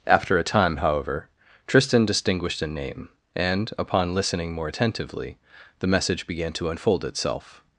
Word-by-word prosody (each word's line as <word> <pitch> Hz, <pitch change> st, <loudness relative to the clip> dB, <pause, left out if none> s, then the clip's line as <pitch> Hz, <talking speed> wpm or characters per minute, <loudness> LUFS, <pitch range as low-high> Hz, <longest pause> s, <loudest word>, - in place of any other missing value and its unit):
After -, -, +5 dB
a -, -, +1 dB
time, -, -, +3 dB
however, 75 Hz, -1 st, -1 dB, 0.4 s
Tristan 130 Hz, -4 st, +6 dB
distinguished 90 Hz, -3 st, 0 dB
a 80 Hz, -, -2 dB
name, 70 Hz, -3 st, -8 dB, 0.3 s
and, 95 Hz, +6 st, 0 dB
upon 90 Hz, -3 st, 0 dB
listening 95 Hz, -3 st, -1 dB
more 80 Hz, -1 st, -5 dB
attentively, 115 Hz, +7 st, -3 dB, 0.4 s
the 95 Hz, -, -2 dB
message 95 Hz, -1 st, +1 dB
began 80 Hz, -1 st, -5 dB
to 85 Hz, 0 st, -3 dB
unfold 80 Hz, -1 st, 0 dB
itself. -, -, -5 dB
90 Hz, 145 wpm, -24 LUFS, 80-100 Hz, 0.4 s, Tristan